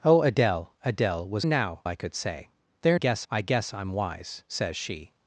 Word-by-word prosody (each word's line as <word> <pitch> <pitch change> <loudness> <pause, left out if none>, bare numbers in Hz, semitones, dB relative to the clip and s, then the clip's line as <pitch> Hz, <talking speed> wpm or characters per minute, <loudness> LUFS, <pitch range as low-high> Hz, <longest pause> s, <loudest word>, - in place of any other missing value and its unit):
"Oh, 160 +1 +9
Adele, 115 - +3
Adele!" 100 -9 0
was 105 +6 -2
now 130 - +1
I 90 -1 -4
could - - -8
say. - - -5 0.3
"There 170 +1 +6
guess, 130 -10 +1
I 110 - +1
guess 110 +2 0
I'm 100 -3 -6
wise!" 90 -3 -5
says - - -2
she. - - -7
105 Hz, 180 wpm, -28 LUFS, 90-130 Hz, 0.3 s, Oh